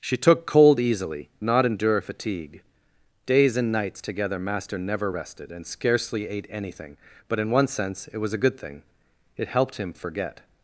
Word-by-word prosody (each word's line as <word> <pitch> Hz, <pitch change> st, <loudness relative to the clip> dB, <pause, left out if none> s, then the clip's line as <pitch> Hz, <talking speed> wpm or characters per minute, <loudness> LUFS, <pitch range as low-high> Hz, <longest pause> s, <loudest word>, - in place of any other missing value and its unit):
She 125 Hz, +2 st, -2 dB
took 165 Hz, +6 st, +5 dB
cold 150 Hz, -2 st, +8 dB
easily 95 Hz, -, -2 dB, 0.2 s
not 125 Hz, +3 st, +4 dB
endure 110 Hz, -2 st, +1 dB
fatigue. 85 Hz, -11 st, -8 dB, 0.6 s
Days 130 Hz, -1 st, +5 dB
and 115 Hz, -3 st, 0 dB
nights 100 Hz, -3 st, -3 dB
together 100 Hz, -2 st, -4 dB
Master 100 Hz, +1 st, -5 dB
never 100 Hz, +2 st, -3 dB
rested 90 Hz, -2 st, -9 dB
and 85 Hz, -1 st, -13 dB
scarcely 120 Hz, -3 st, -1 dB
ate 100 Hz, 0 st, -7 dB
anything, 90 Hz, -8 st, -10 dB, 0.3 s
but 115 Hz, -, -2 dB
in 110 Hz, +1 st, -1 dB
one 135 Hz, +3 st, +4 dB
sense 100 Hz, -7 st, -5 dB
it 110 Hz, -, -7 dB
was 110 Hz, -1 st, -3 dB
a 110 Hz, -, -2 dB
good 130 Hz, +4 st, +2 dB
thing; 70 Hz, -, -13 dB, 0.5 s
it -, -, -5 dB
helped 130 Hz, +1 st, 0 dB
him 95 Hz, -4 st, -6 dB
forget. -, -, -7 dB
105 Hz, 175 wpm, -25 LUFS, 95-120 Hz, 0.6 s, cold